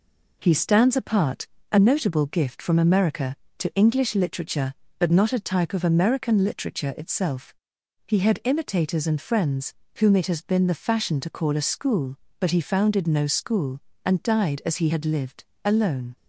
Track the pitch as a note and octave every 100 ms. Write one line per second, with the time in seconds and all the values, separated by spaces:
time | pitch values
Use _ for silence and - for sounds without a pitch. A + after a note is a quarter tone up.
0 | _ _ _ _ F3 D#3 - G#3+ B3+ C4
1 | - G#3+ C#3+ - - - _ G3 G3+ D4
2 | G3+ D#3 D3 F3+ C3 - - E3 E3+ F#3
3 | F3+ - C3 C#3 - _ - - A3 C4
4 | C4 G3+ F3+ - E3 D3 C3+ - - _
5 | E3+ F3 A3 B3 - F#3+ E3+ F#3+ E3+ E3
6 | G3 C4 - G#3+ F#3+ - E3 - C#3+ -
7 | E3 - F3+ C3 - _ _ _ _ _
8 | _ G3+ G3+ G#3 A#3+ D4+ - F#3 D#3 D#3+
9 | D#3 D3+ - A3+ D#3 C3+ - _ _ -
10 | G#3+ G3 F3 E3 - F#3 F3+ E3+ - E3+
11 | - D3 D#3 - D#3 D3 - - C#4 G#3
12 | C3+ C3+ - _ F3+ F3 - F#3+ G#3+ G3+
13 | E3+ D3+ D3 - - A3 C#3 C3 - _
14 | - F#3 - A3 F3+ C#3+ F3 - D#3+ D#3+
15 | D#3 D#3 C3 - _ _ G#3 G#3+ G#3 C3
16 | B2 A#2+